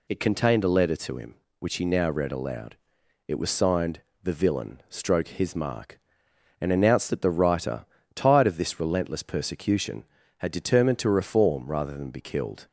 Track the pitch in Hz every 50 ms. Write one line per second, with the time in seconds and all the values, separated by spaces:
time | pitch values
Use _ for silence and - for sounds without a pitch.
0 | _ _ 101 - - 110 101 - 120 117 117 110 95 90 90 92 90 80 80 -
1 | - - 65 62 57 58 57 _ _ _ _ _ - 87 - - 90 87 90 90
2 | 87 82 73 73 71 67 69 65 65 67 64 57 55 57 - _ _ _ _ _
3 | _ _ _ _ _ - 76 62 - 82 - - 101 92 90 85 85 85 82 78
4 | _ _ _ _ _ 92 82 73 92 90 73 65 57 52 53 - _ _ - -
5 | - - 92 85 80 - - - 98 82 - 87 76 71 60 53 53 - - _
6 | _ _ _ _ _ _ _ _ _ _ _ _ 82 90 90 92 101 110 123 107
7 | - - 117 - - 92 82 82 90 87 87 85 - - 57 57 - _ _ _
8 | _ _ _ - - 135 139 143 131 107 85 80 85 - - - 82 80 85 92
9 | - - 78 - - - - 78 71 - 85 - - - 101 98 - - 52 55
10 | - _ _ _ _ _ _ _ - 87 78 87 - - 131 123 123 131 123 -
11 | - 110 101 95 90 - - 110 107 90 76 67 62 67 78 76 73 71 71 71
12 | 71 65 65 65 _ - - 73 64 53 50 - - _